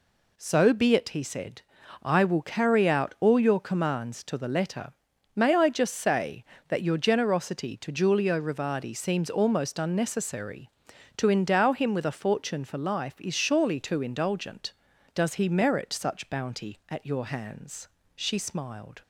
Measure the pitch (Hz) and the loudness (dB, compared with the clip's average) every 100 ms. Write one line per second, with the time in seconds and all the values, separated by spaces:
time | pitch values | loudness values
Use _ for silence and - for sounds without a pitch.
0 | _ _ _ _ - 160 202 220 240 226 | _ _ _ _ 0 6 6 6 4 4
1 | - 156 135 131 - - _ _ - - | 2 -8 -6 -8 -10 -14 _ _ -20 -12
2 | 131 165 190 170 - - 233 226 185 143 | 2 2 4 2 -2 0 2 4 4 2
3 | 135 - 202 247 226 202 - 180 160 131 | 0 2 4 6 4 2 0 0 0 -2
4 | 117 117 - 139 123 147 190 - 101 _ | -6 -10 -10 -6 -2 -2 -2 -6 -12 _
5 | _ _ _ - 240 339 311 254 240 - | _ _ _ 0 4 6 4 2 -2 0
6 | 196 135 78 120 - - _ - 170 160 | 0 0 -2 -10 -18 -20 _ -2 0 0
7 | 180 226 226 180 - - 131 110 - 143 | 2 2 2 0 -2 -8 -8 -8 -8 0
8 | 190 202 190 165 151 147 143 139 120 113 | 2 4 2 0 -2 -4 -4 -4 -6 -6
9 | - 180 165 - 220 202 139 - 160 185 | -2 0 0 0 2 2 -2 -4 -2 -2
10 | 226 - - 110 104 - 127 _ - - | -2 -4 -6 -8 -10 -12 -18 _ -20 -20
11 | - - 214 196 185 185 233 254 254 190 | -18 0 4 4 4 4 4 2 0 0
12 | 160 - 196 208 - 151 131 143 165 202 | -2 -2 -2 -2 -2 -8 -6 -6 -4 -4
13 | 131 - 190 - - 294 285 143 - 160 | -6 -8 -6 -4 0 2 2 -2 -2 -2
14 | 127 123 175 196 - - - _ _ _ | -2 -2 -2 -2 -8 -12 -14 _ _ _
15 | _ - 170 - 190 180 254 247 - - | _ -2 0 0 0 2 2 0 -4 -4
16 | - - - 139 127 120 107 107 _ 160 | -4 -6 -8 -6 -6 -8 -12 -14 _ -10
17 | 139 135 113 131 107 - - - - _ | -4 -6 -4 -8 -10 -14 -16 -16 -18 _
18 | _ - - 208 - 170 131 107 92 - | _ -8 -4 -4 -4 -8 -8 -12 -14 -18